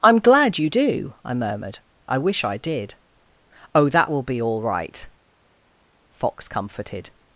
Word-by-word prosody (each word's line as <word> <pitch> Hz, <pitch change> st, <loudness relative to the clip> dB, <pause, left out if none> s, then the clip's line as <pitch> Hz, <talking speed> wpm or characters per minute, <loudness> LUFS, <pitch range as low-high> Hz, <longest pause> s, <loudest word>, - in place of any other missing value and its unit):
"I'm 225 Hz, +1 st, +9 dB
glad 250 Hz, +1 st, +6 dB
you 155 Hz, 0 st, +1 dB
do," 250 Hz, -, 0 dB
I 125 Hz, -, -6 dB
murmured. 105 Hz, -4 st, -5 dB, 0.3 s
"I 130 Hz, -, -1 dB
wish 190 Hz, -, 0 dB
I 100 Hz, -1 st, -3 dB
did." 130 Hz, -6 st, -6 dB, 0.8 s
"Oh, 145 Hz, -2 st, +6 dB
that 165 Hz, +2 st, +4 dB
will 145 Hz, -3 st, -2 dB
be 125 Hz, -1 st, -4 dB
all 115 Hz, -1 st, -2 dB
right," 115 Hz, -, -2 dB, 1.1 s
Fox -, -, -1 dB
comforted. -, -, -9 dB
145 Hz, 145 wpm, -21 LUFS, -, 1.1 s, I'm